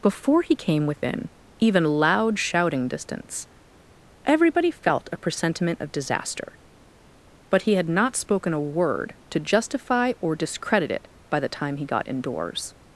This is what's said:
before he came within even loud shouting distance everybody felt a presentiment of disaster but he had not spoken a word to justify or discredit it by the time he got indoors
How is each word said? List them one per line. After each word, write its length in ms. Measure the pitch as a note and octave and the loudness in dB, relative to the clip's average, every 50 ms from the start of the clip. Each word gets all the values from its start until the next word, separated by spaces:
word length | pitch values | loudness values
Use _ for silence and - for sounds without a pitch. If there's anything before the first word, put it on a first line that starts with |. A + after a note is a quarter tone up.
before 400 | - G3+ - - - C4+ D4 E4+ | 4 2 0 2 0 2 2 2
he 140 | F4 - D#4+ | 2 0 -2
came 320 | - - - D#3 D3+ D3+ | 0 0 0 0 0 0
within 420 | D3 D3 - - B2+ - - - - - - - - - - | -2 -2 -2 -4 -4 -4 -6 -8 -10 -14 -18 -20 -20 -2 2
even 240 | A3+ A3+ G3 F3+ E3 | 2 4 6 4 4
loud 560 | D3+ D3 D3+ D3+ D#3+ F#3 G#3 A3 A3+ G#3+ G3 | 4 4 4 4 4 4 4 2 0 0 0
shouting 480 | - - - F3 F3 E3+ C#3+ C3 B2+ | -2 0 2 2 2 2 0 -2 -2
distance 580 | B2 - - - - - - - - - - - - - - - - - - - - - - - - - - - | -4 -4 -6 -8 -10 -10 -10 -10 -12 -12 -12 -12 -14 -20 -20 -20 -20 -20 -20 -20 -20 -20 -20 -20 -20 -20 -4 2
everybody 460 | - D4 D#4 E4+ E4 - F4 E4+ F4 | 2 4 6 6 4 4 4 2 2
felt 360 | - - - F3 D3+ - - - | -2 0 0 2 2 2 -2 -6
a 60 | - | -12
presentiment 640 | - - F3 - - - E3 E3 - F3 E3+ E3 - | -6 -4 -4 -2 0 -2 -2 0 0 -2 -2 -2 -4
of 120 | - D3+ | -6 -6
disaster 680 | - D3 C3+ - A#2+ - - - - - - - - - - - - - - - - - - - - - - - - - - - | -6 -6 -4 -2 -2 -2 -2 -6 -8 -8 -10 -12 -16 -20 -20 -20 -20 -20 -20 -20 -20 -20 -20 -20 -20 -20 -20 -20 -20 -20 -2 0
but 180 | - F#3 - A3 | 0 2 4 2
he 60 | G#3 | 2
had 120 | F#3 F3 | 2 2
not 280 | D#3+ E3 F#3+ A3+ C4 - | 2 2 2 2 2 0
spoken 360 | - - - G#3 F#3+ - F3+ | -4 -2 0 -2 0 0 -2
a 80 | D#3+ D3+ | -2 -2
word 540 | D3 D3 C#3+ E3+ F3+ D3+ A#2 - - - - - - - | -4 -2 0 0 0 0 0 -2 -4 -8 -10 -20 -18 -6
to 100 | - E3 | -6 -4
justify 760 | D3 - G3 A3 A3+ - - C4+ - - B3+ A#3+ B3 B3+ B3 - | 0 2 2 2 2 0 -6 -6 -2 0 0 0 2 0 -2 -2
or 160 | - E3 D#3 | -2 -4 -2
discredit 540 | D#3 E3 - - - - - A3+ G3+ D#3+ A#2+ | -2 -4 -6 -6 -10 -2 0 2 2 2 0
it 180 | F#2+ - - - - - - - | -4 -6 -6 -14 -20 -20 -6 -4
by 100 | D3 D3 | -2 -2
the 100 | C#3 - | -2 -4
time 280 | - - D3 C#3+ C#3+ | -4 -4 -4 -4 -4
he 80 | C#3+ C#3+ | -6 -4
got 220 | C3+ - A2 - | -2 -2 -4 -2
indoors 680 | - C3 C3 B2+ C#3+ A#2 D#2 E2+ F2 - - - - - - - - - | -4 -6 -6 -4 -4 -4 -4 -6 -6 -6 -8 -10 -10 -14 -20 -20 -20 -20